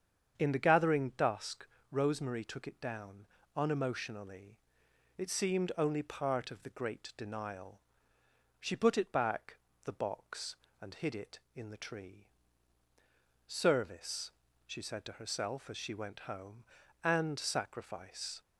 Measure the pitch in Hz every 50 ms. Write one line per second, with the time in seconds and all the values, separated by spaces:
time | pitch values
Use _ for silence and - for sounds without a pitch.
0 | _ _ _ _ _ _ _ - 160 143 135 131 - 170 160 165 165 165 156 143
1 | 135 127 - - 156 120 107 104 - - - _ - _ _ _ _ _ - 135
2 | 139 147 151 - 151 127 120 117 107 - - 127 - - - _ - 127 113 110
3 | 104 98 101 98 110 _ _ - _ _ _ 147 147 151 151 143 135 127 120 -
4 | - - 110 104 101 95 95 92 98 101 107 _ _ _ _ _ _ _ _ _
5 | _ _ _ - 185 185 - - 202 185 185 185 185 175 - - 156 151 151 151
6 | 147 - - - 147 139 131 127 117 - 123 104 - 135 - - 123 113 107 -
7 | - - - - 113 104 107 110 107 104 101 92 92 95 104 101 _ _ _ _
8 | _ _ _ _ _ _ _ _ _ _ _ _ - - 185 - - 226 - 220
9 | 185 - - 139 120 110 - - _ - - _ _ _ _ _ _ - 104 _
10 | 113 101 95 - _ _ - - - - - _ _ _ _ _ 107 98 - -
11 | - 156 123 104 101 _ - - _ _ _ 135 113 107 107 - - - 120 104
12 | 95 90 98 107 - _ _ _ _ _ _ _ _ _ _ _ _ _ _ _
13 | _ _ _ _ _ _ _ _ _ - - - - 185 147 127 107 87 95 87
14 | - - - - - - _ _ _ _ _ _ _ - - 120 101 - 113 107
15 | - - 101 - 113 107 - - 107 101 127 135 - - 110 - - - 110 101
16 | 107 101 95 - - - 107 95 95 101 104 117 - _ - - - - _ _
17 | - 165 170 165 160 156 147 139 - - - 135 101 - - 120 - - 107 87
18 | 92 98 - - - - - - _ _ _